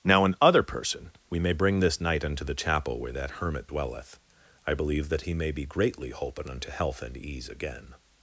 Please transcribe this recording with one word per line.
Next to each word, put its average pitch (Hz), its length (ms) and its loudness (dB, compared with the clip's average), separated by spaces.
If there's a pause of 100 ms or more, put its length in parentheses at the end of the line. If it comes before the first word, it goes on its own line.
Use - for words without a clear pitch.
Now, 95 220 8
an 95 160 4
other 160 220 8
person - 480 -6 (180)
we 87 100 -2
may 87 140 2
bring 95 260 4
this 90 220 4
knight 82 240 0
unto 73 180 -4
the 69 120 -4
chapel 71 440 -2
where 60 120 -6
that 67 200 -6
hermit 78 360 -4
dwelleth, 71 540 -6 (460)
I 73 100 0
believe 73 340 0
that 76 140 -2
he 87 120 -4
may 80 160 -2
be 73 140 -6
greatly 80 460 -2
holpen - 380 -8
unto 64 220 -10
health 67 320 -4
and 62 140 -10
ease 67 320 -10
again." 60 460 -10 (280)